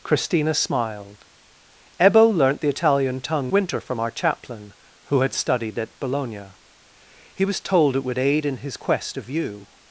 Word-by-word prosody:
Christina 155 -3 +1
smiled. 105 - -2 0.7
"Ebbo 220 +4 +7
learnt 140 -5 +2
the 150 - +1
Italian 140 -3 +1
tongue 140 -2 -3
winter 195 -3 +1
from 125 -3 -6
our 115 0 -1
chaplain, 120 - -4 0.3
who 140 -2 +2
had 135 - +1
studied 115 -2 -1
at 110 - -7
Bologna. 125 -7 -5 0.9
He 195 - 0
was 200 0 -2
told 155 -8 +3
it 135 0 -1
would 125 0 -4
aid 145 +3 +1
in 135 -3 -3
his 140 0 -8
quest - - -2
of - - -9
you." 105 -10 -5
135 Hz, 165 wpm, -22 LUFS, 120-155 Hz, 0.9 s, Ebbo